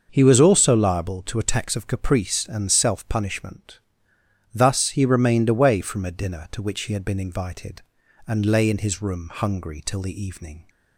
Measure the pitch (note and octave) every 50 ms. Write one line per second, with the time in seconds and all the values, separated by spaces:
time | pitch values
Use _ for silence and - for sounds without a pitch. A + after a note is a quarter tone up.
0 | _ _ - C#3 C3+ C3 B2+ A#2 D3 F#3 G3+ - - - B2 A2 G#2 F#2+ F2+ F2
1 | E2 F#2 F#2+ F#2 F#2 - - A2+ - - - B2 - - - B2 - - B2 -
2 | - - D3 A#2+ F#2 - - - - - A2+ G#2+ G2+ F#2+ - - - A#2+ A2+ -
3 | - - - A2+ G#2 F#2+ - - - F#2+ - - _ - - _ _ _ _ _
4 | _ _ _ _ _ _ _ _ _ _ - G#2+ B2 C3+ C3 - - - - C#3+
5 | C3+ B2+ C3 B2 B2 A#2+ A#2 A#2 A2+ A2+ A#2 A2+ C#3 C#3 A2+ F#2 F2 - - G#2
6 | F#2 F2+ F2 F#2 G2 F#2 F2+ E2 - - - - G2 G#2 F#2+ - - - G#2 G2+
7 | F#2 G#2+ G2+ F#2+ F#2+ F#2 F2+ G2+ F#2 F2+ F2+ - - - - - - _ _ _
8 | _ _ _ _ - - A2+ G#2+ G2+ G#2+ G#2+ A2 A2 A2 G#2+ F#2+ G2+ G#2 F#2 -
9 | G#2 G2+ F#2 F2 E2 E2 - - - G#2 G2 F#2 - E2 D2+ D#2 - - G2+ G2
10 | F#2 F#2+ E2+ G2+ G2+ F#2+ - - F2 D#2+ D2+ E2 - _ _ _ _ _ _